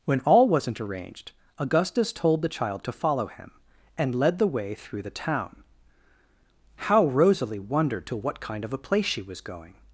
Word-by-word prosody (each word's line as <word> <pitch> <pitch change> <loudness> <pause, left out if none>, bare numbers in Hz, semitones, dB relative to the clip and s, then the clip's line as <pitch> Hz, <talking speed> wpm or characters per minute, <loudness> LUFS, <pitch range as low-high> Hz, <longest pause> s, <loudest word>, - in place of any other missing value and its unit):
When 140 -6 +1
all 250 - +8
wasn't 125 - 0
arranged, 95 -4 -10 0.3
Augustus 180 - +1
told 160 -6 +1
the 165 - -1
child 105 -10 -5
to - - -5
follow - - -1
him, - - -17 0.5
and 130 - 0
led 155 +8 +2
the 215 - +4
way 105 - -4
through 105 -1 -10
the 100 - -10
town. - - -5 1.1
How 210 -1 +4
Rosalie 135 - +3
wondered 135 +5 -2
to 125 - -5
what 105 - -5
kind 110 0 -8
of 115 - -8
a 135 - -3
place 200 +10 0
she 115 - -1
was 95 -1 -12
going! 85 -1 -14
130 Hz, 180 wpm, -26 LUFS, 105-165 Hz, 1.1 s, all